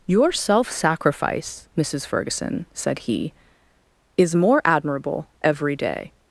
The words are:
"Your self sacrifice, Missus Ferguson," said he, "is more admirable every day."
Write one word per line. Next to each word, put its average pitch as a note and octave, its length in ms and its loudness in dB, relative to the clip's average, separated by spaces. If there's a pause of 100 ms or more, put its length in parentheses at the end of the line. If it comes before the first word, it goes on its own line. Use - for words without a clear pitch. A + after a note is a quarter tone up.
"Your A#3 240 4
self A3+ 400 2
sacrifice, - 1040 -2
Missus D3+ 300 -2
Ferguson," - 680 -6
said - 260 -4
he, G#2 340 -4 (840)
"is E3+ 160 4
more F#3+ 320 4
admirable D3 600 0 (160)
every C#3+ 320 0
day." E2 360 -6 (180)